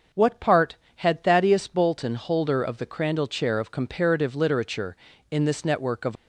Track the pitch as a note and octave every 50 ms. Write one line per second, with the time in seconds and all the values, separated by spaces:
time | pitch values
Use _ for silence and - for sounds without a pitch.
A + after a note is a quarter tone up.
0 | _ _ _ F#3+ G#3+ A#3 A#3 _ - A3+ F#3+ E3 D#3+ - - _ _ _ _ -
1 | - F3 E3 - - F#3 F3 F3+ F#3 G3 G3 F#3+ - - - F3+ F3 E3+ E3 -
2 | - A#2+ A#2 A#2+ - - E3+ D#3+ D#3+ D3 C#3 C3 - - A#2 - B2 - - -
3 | D#3+ D3+ D#3 D#3+ D3 C3 - - D3 B2 A2 G#2+ A2+ - - C#3 B2+ A#2+ - -
4 | F3 E3+ E3 D#3 D3+ B2+ B2 C#3+ D#3+ D#3 D3 B2 A2+ - - - G2+ F2+ F2 _
5 | - - - _ _ _ D#3 D3+ D3 D3+ D3 - - D#3+ D3 - C3 B2+ A#2+ -
6 | - B2+ A2 - _